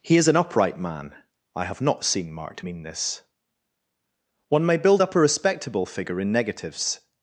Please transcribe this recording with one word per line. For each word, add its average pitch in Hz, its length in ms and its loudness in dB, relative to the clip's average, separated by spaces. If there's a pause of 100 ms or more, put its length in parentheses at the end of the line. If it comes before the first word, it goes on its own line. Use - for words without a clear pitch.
He 165 160 4
is 165 100 6
an 156 80 6
upright 107 440 2
man; 78 340 -8 (420)
I 90 100 -4
have 92 140 -8
not 139 240 0
seen 85 300 -4
marked 80 320 -12
meanness. 82 600 -10 (1300)
One 151 160 2
may 170 120 4
build 190 260 6
up 185 140 2
a 180 60 4
respectable 147 680 0
figure 90 340 -6
in 101 120 -2
negatives. 104 680 -4 (240)